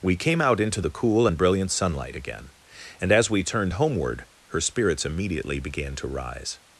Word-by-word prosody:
We 90 -1 +1
came 160 - +2
out 120 -7 +4
into 105 +1 0
the - - -2
cool 115 -1 +3
and 85 -7 +3
brilliant 95 +1 +2
sunlight 80 -9 -1
again, - - -11 0.5
and 95 +3 +2
as 110 0 +6
we 100 -3 +2
turned 95 -2 -1
homeward, 125 - -1 0.2
her - - -3
spirits - - +1
immediately 80 -3 -4
began 70 0 -7
to - - -7
rise. 65 -1 -8
95 Hz, 185 wpm, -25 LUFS, 75-105 Hz, 0.5 s, as